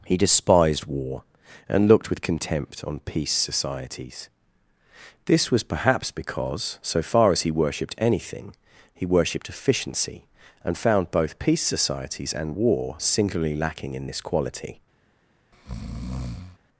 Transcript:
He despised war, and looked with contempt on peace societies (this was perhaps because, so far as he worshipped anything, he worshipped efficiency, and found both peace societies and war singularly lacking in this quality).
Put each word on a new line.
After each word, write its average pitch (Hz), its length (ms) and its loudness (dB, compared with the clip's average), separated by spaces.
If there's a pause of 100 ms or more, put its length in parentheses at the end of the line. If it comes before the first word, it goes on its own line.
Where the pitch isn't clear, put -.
He 90 120 2
despised 87 680 6
war, 67 380 -6 (460)
and 101 180 4
looked 110 220 8
with 90 120 -2
contempt - 640 -4
on 73 180 -8
peace - 320 -4
societies 65 960 -6 (960)
(this 165 260 2
was 117 100 4
perhaps - 480 0
because, - 720 -6
so - 220 0
far 113 280 6
as 80 120 0
he 82 80 0
worshipped 78 480 0
anything, 107 560 -2 (380)
he - 120 -6
worshipped 87 440 2
efficiency, - 760 -2 (380)
and 87 120 -2
found 101 360 2
both 80 260 0
peace 160 240 0
societies - 720 -4
and 78 240 -6
war 76 420 0
singularly 85 580 0
lacking 76 400 -4
in 67 120 -8
this 65 140 -10
quality). - 640 -6 (2000)